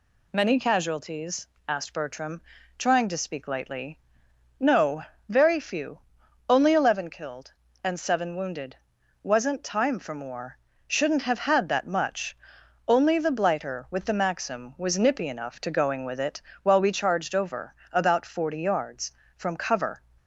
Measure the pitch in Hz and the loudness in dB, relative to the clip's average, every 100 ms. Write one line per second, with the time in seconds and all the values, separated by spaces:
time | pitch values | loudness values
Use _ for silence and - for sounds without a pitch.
0 | _ _ _ 196 202 262 233 202 165 156 | _ _ _ 0 2 2 2 2 0 -6
1 | - 156 160 - - _ - 143 - 165 | -6 -8 -8 -8 -12 _ -6 -6 -4 -6
2 | 147 - 156 165 - - - - 254 254 | -6 -6 -8 -8 -14 -20 -20 -4 2 4
3 | 226 170 - 147 - 131 131 131 135 160 | 2 -4 -6 -8 -6 -6 -6 -8 -10 -14
4 | _ _ _ _ _ _ 269 247 151 151 | _ _ _ _ _ _ 4 4 4 0
5 | - _ - 226 311 330 - 175 131 156 | -10 _ 0 4 6 4 -4 -8 -8 -14
6 | _ _ _ _ - 254 294 320 262 196 | _ _ _ _ 2 6 6 6 4 2
7 | 170 - 151 123 135 _ _ _ 190 180 | -4 -10 -12 -12 -16 _ _ _ -4 -4
8 | - 170 175 175 190 156 131 - _ _ | -2 0 0 -4 -6 -6 -10 -14 _ _
9 | _ _ 185 214 254 285 - 208 233 214 | _ _ 0 2 2 -4 -4 -2 0 -2
10 | - 151 135 123 127 - _ _ _ - | -6 -10 -10 -10 -12 -16 _ _ _ 0
11 | 302 302 247 247 - 302 160 139 - 185 | 2 2 0 -2 2 2 2 -2 -2 -2
12 | 135 - - - - - _ _ - 247 | -2 -6 -10 -12 -20 -20 _ _ 2 4
13 | 294 330 311 240 190 156 147 127 127 185 | 4 2 0 2 2 2 -4 -8 -6 -6
14 | 208 208 190 175 - 123 123 143 180 175 | -2 0 0 -2 -10 -10 -12 -6 -4 2
15 | 240 277 160 120 120 - 175 160 143 135 | 2 2 -6 -6 -10 -8 -4 0 0 -2
16 | 131 127 143 - - - 196 196 196 190 | -6 -4 -4 -6 -20 -4 4 4 4 0
17 | 202 170 160 190 190 123 85 _ - 180 | 0 0 0 -2 -2 -8 -12 _ -4 0
18 | 175 170 - - 156 156 175 180 120 123 | 2 2 -2 -4 -4 -2 -2 -2 -4 -10
19 | - _ _ _ 180 165 - 220 127 120 | -12 _ _ _ -6 -6 0 0 0 -6
20 | _ _ | _ _